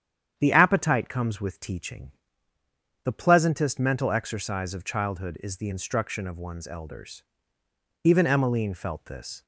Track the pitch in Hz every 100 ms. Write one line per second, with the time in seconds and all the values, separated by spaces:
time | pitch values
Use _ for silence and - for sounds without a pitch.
0 | _ _ _ _ 143 151 180 196 156 127
1 | - 127 117 101 98 - - 90 - 53
2 | 67 _ _ _ _ _ _ _ _ _
3 | - - 175 175 165 151 147 - 131 131
4 | 131 107 - 107 - 98 92 92 - 110
5 | 101 92 92 78 101 92 104 95 - 120
6 | 107 - 95 85 87 85 80 82 78 55
7 | 50 - _ _ _ _ _ _ _ _
8 | 165 170 160 139 127 120 104 90 92 78
9 | - 65 - -